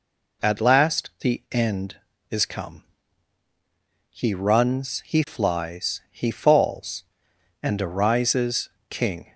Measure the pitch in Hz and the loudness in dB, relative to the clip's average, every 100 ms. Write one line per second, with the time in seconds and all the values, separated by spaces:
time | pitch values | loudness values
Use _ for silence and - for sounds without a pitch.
0 | _ _ _ _ 107 104 117 131 160 - | _ _ _ _ -2 2 4 6 4 -2
1 | - _ 127 120 _ 120 117 98 95 - | -10 _ -2 -2 _ -2 0 -2 -6 -10
2 | _ _ _ 107 - - 85 82 _ _ | _ _ _ -4 -4 -6 -10 -14 _ _
3 | _ _ _ _ _ _ _ _ _ _ | _ _ _ _ _ _ _ _ _ _
4 | _ - 113 92 98 113 123 131 131 - | _ -4 -2 0 2 4 4 0 -6 -10
5 | - 156 147 - 98 85 82 87 - - | -2 -2 -2 0 0 0 -6 -8 -8 -8
6 | _ - 120 - 151 151 - - - - | _ -6 -4 2 4 6 4 -4 -12 -14
7 | _ _ _ _ _ _ 139 101 90 92 | _ _ _ _ _ _ -4 -2 -2 0
8 | 104 120 123 131 120 120 - _ _ - | 2 2 0 0 -2 -4 -10 _ _ -4
9 | 113 85 80 | -4 -4 -12